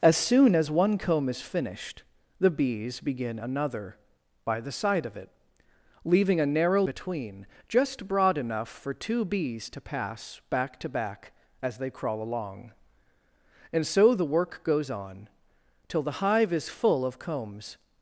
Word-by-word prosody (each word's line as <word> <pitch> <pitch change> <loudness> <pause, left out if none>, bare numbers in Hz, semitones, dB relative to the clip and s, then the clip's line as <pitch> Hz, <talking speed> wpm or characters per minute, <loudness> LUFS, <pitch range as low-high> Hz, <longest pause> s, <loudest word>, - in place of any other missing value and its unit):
As 165 0 +9
soon 250 -2 +7
as 160 -2 +2
one 190 +6 +4
comb 160 -8 +1
is 125 0 -4
finished, - - -6 0.4
the 190 - +6
bees 125 -6 -2
begin 125 -4 -4
another 120 -4 -4 0.5
by 115 0 -1
the 140 +4 -8
side 200 +1 0
of 110 -3 -9
it, - - -13 0.7
leaving 180 +1 +4
a 150 - +3
narrow 170 +7 +3
between, 115 - -6 0.2
just 265 -2 +1
broad 190 -3 +4
enough 115 -4 -3
for 140 +4 -8
two 225 +5 -2
bees 155 - -3
to - - -12
pass - - -7
back 130 0 -2
to - - -6
back - - -6 0.3
as 125 -4 -4
they 130 0 -4
crawl 110 -3 -4
along, 115 -1 -7 1.0
and 165 -1 +1
so 210 +9 +7
the 180 -7 0
work 165 +4 -1
goes 150 -3 0
on 100 -1 -10 0.6
till 160 -3 -1
the 150 +5 -5
hive 215 0 +4
is 165 -3 -1
full 140 - +2
of 130 0 -3
combs. 110 - -8
145 Hz, 160 wpm, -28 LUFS, 120-185 Hz, 1.0 s, As